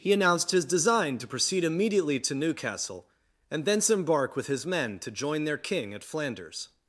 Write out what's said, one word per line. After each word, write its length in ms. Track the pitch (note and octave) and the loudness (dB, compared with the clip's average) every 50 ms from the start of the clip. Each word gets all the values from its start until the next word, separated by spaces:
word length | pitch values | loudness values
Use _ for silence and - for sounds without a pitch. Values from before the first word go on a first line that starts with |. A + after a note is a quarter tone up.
He 120 | - F#3 G3+ | 4 4 4
announced 360 | G3+ F#3+ F3+ F3 E3 - - | 6 6 6 6 4 2 2
his 160 | F#3 F#3 D#3+ | 2 2 2
design 540 | C3 F3 F3 D3+ A#3 A#3 A3+ F3+ D3 C3 A2 | 2 0 2 4 4 4 4 2 0 -2 -4
to 80 | A#2+ | -6
proceed 400 | - - B2 - - F#3+ F#3 E3+ | -6 -2 -2 -2 0 0 0 0
immediately 560 | D#3+ D#3+ F3 G#3 A3+ G#3 G3 E3 D3 C#3+ B2+ | 0 0 2 0 2 2 2 2 2 0 0
to 120 | - - D3 | 0 -2 -2
Newcastle, 760 | C3+ D3+ E3 D3+ - - A#2 G2+ F#2 - - F#2+ F2+ _ _ _ _ _ _ _ _ _ _ | 0 -2 -2 -2 -2 -4 -6 -4 -4 -8 -8 -10 -14 _ _ _ _ _ _ _ _ _ _
and 140 | D3 D#3+ D3 | -6 -2 0
thence 240 | F#3+ G#3 G#3+ G#3 - | 0 0 2 4 2
embark 440 | A3 G3 F3 C#3+ D#3+ C#3+ C3+ A#2+ - | 2 2 4 2 2 2 2 0 -2
with 140 | C#3+ A#2+ | -6 -2
his 180 | - C#3 B2 A#2 | -2 -4 -4 -2
men 320 | E3+ F#3 E3+ C3+ A2+ G2+ F2+ | -2 -2 -2 -2 -2 -4 -8
to 120 | - B2 | -10 -10
join 320 | A2 G#2 C3 D3 D3+ D#3 D3+ | -8 -6 -4 -4 -2 -2 -2
their 140 | D#3 D3 | -4 -4
king 360 | C3+ - - G3+ E3+ A#2+ G2+ G2+ | -6 -4 -4 -4 -4 -4 -6 -10
at 120 | G#2 - | -12 -12
Flanders. 640 | - - D#3 D3+ C3+ A2+ F#2+ F2 D#2 - - - _ _ _ _ | -8 -6 -4 -4 -4 -6 -8 -12 -14 -12 -14 -14 _ _ _ _